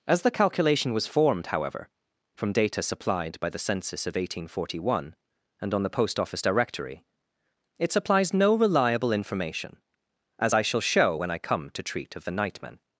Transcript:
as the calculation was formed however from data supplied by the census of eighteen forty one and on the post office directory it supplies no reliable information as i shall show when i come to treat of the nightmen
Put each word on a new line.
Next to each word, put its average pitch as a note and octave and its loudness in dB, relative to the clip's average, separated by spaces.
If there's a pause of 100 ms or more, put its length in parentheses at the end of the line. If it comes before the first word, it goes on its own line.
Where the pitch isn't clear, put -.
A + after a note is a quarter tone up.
as F3 4
the B3 4
calculation D#3 2
was A2 0
formed C3+ 2
however D2+ -4 (460)
from G#2 -2
data G#2+ 2
supplied F2 -4
by E2+ -2
the E2+ -8
census - -4
of F2 -4
eighteen F2 -4
forty E2+ -6
one F#2+ -2 (440)
and G2+ -2
on G2 2
the F#2+ -2
post A2 0
office F#2 -4
directory F#2+ -2 (760)
it E3+ -2
supplies G3 2
no G3+ 4
reliable B2+ 2
information G2 -4 (600)
as A2+ 2
i A2 4
shall A2 -2
show G#2 2
when F2 -4
i E2+ -4
come D#2+ -4
to - -10
treat - -8
of E2+ -12
the F2 -4
nightmen F#2 -6 (220)